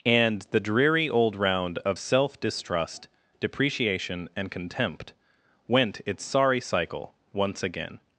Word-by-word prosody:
And 115 -4 +5
the 110 - +4
dreary 140 +10 +4
old 115 -3 +3
round 95 -3 0
of 100 -3 -2
self 135 +1 +1
distrust, 110 - -3 0.3
depreciation 100 - -1
and 100 -1 -4
contempt 90 -1 -5 0.5
went 120 -3 +3
its 100 +6 -5
sorry 135 -1 +3
cycle - - -3 0.2
once 100 -1 -2
again. - - -5
110 Hz, 125 wpm, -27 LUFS, 95-130 Hz, 0.5 s, And